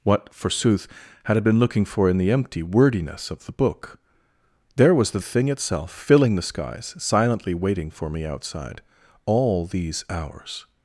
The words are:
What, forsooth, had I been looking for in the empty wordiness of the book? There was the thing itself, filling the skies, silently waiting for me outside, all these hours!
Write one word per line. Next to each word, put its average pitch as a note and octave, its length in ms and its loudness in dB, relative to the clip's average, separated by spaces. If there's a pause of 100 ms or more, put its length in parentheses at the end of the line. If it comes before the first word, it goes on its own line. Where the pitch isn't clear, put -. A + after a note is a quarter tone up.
What, - 300 0
forsooth, - 540 0 (380)
had G#2+ 120 2
I A2 40 2
been A2 180 4
looking A#2 260 2
for F#2+ 240 2
in F#2 80 2
the F#2 140 2
empty B2 320 -2
wordiness G2+ 680 2
of - 160 -12
the - 60 -12
book? - 480 -4 (760)
There E3+ 200 6
was A#2 160 2
the G2+ 80 -4
thing B2+ 300 -2
itself, E2+ 420 -6
filling C3+ 440 4
the E2+ 60 0
skies, - 560 -10
silently G#2+ 560 0
waiting F2 380 -2
for D#2+ 180 -8
me D#2+ 160 -6
outside, C#2+ 560 -10 (440)
all G#2+ 400 0
these F2 420 -6
hours! - 580 -10 (180)